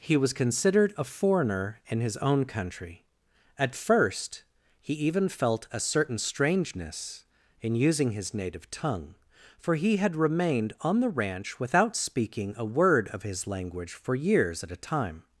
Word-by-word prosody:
He 155 -2 +4
was 135 -2 +2
considered 190 - +4
a - - -1
foreigner 110 - 0
in 115 0 -3
his 115 -3 -2
own 140 -1 +2
country. 90 -7 -9 0.6
At - - 0
first, - - +2 0.4
he 145 - -4
even 160 +6 +1
felt 115 -8 -1
a 120 - -5
certain 145 -2 +1
strangeness 140 - -2 0.4
in 115 0 -1
using 145 -1 +3
his 100 -3 -6
native 95 -4 -7
tongue, - - -5 0.5
for 170 - +1
he 210 +7 +2
had 200 -3 +1
remained 155 -8 +1
on 180 +10 +2
the 255 - +2
ranch 100 - -4
without 180 - +3
speaking 110 - -2
a 115 - -4
word 165 - +4
of - - -9
his 95 -4 -5
language 90 -3 -7
for 130 - -3
years 130 - +2
at - - -11
a - - -13
time. 80 +1 -3
130 Hz, 160 wpm, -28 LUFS, 105-165 Hz, 0.6 s, He